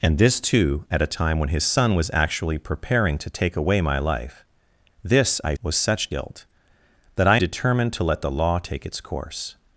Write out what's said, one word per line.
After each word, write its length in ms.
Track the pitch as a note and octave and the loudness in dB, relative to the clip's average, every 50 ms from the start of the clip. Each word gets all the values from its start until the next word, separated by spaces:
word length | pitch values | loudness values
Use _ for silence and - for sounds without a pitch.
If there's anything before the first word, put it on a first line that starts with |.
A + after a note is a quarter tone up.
And 160 | - E2+ D#2 | 2 2 4
this 220 | D2 G#2+ B2+ B2 - | 6 6 4 4 2
too 460 | - - - A#2+ F2+ C#2+ C#2 D2+ - _ | 0 0 2 2 2 2 0 -4 -4 _
at 120 | F2+ - | 0 0
a 60 | D#2 | 0
time 300 | - - - E2 D#2+ D#2+ | -2 -2 -2 0 0 2
when 120 | D#2+ D2+ C#2+ | 0 0 0
his 140 | D#2+ D#2 - | 0 0 0
son 320 | - - C#3 B2+ A2+ G2 | 0 2 2 2 2 2
was 140 | E2+ D#2 - - | 2 0 0 0
actually 440 | D#2 D#2 D2+ - - E2+ D#2+ D#2+ | 0 0 0 -2 -4 -4 -4 -4
preparing 600 | D2+ _ - D2+ - - - B2+ A#2+ G#2+ E2+ D2 C#2+ | -4 _ -6 -8 -8 -2 0 0 2 2 0 0 -2
to 100 | - - | -6 -10
take 260 | - - F#2 F2 - | -4 -2 -2 -2 0
away 260 | - D2+ F2+ G2+ G2+ | 0 0 2 2 2
my 180 | E2+ D2 C#2 C#2 | 2 0 0 0
life; 460 | C#2+ D#2+ D2 A1+ A#1+ C2+ - - _ _ _ _ _ _ _ _ _ _ _ _ - | -2 -2 -2 -4 -6 -12 -14 -20 _ _ _ _ _ _ _ _ _ _ _ _ -2
this, 360 | F2 A#2 C#3 B2 - - - - | 2 2 4 4 2 0 -2 -2
I 120 | D2+ D2 - | -2 -4 -2
was 120 | - D#2+ - | -2 -2 -2
such 360 | - - - A2 - - - | 0 0 0 0 -2 -2 -6
guilt, 360 | - C#2 - - - - - _ _ _ _ _ _ _ _ _ _ _ _ _ _ | -6 -8 -8 -10 -14 -20 -20 _ _ _ _ _ _ _ _ _ _ _ _ _ _
that 120 | - F#2+ F#2+ | 2 4 6
I 80 | G#2+ | 6
determined 560 | A#2+ - E2+ - - - B2+ B2 B2 A#2+ A#2 A#2 | 4 4 0 -2 -2 0 0 2 2 0 -2 -2
to 80 | - | -2
let 180 | F2 E2 D#2 - | 0 0 0 0
the 100 | - C#2+ | -2 -4
law 280 | C2+ D2 E2 E2+ E2+ F2+ | 0 0 0 0 0 -2
take 260 | - - - C#2 - | -4 -6 -8 -8 -8
its 160 | - - - | -8 -10 -10
course. 560 | - - - C2+ - - - - - - - _ _ _ _ | -10 -8 -8 -8 -8 -10 -10 -12 -12 -12 -14 _ _ _ _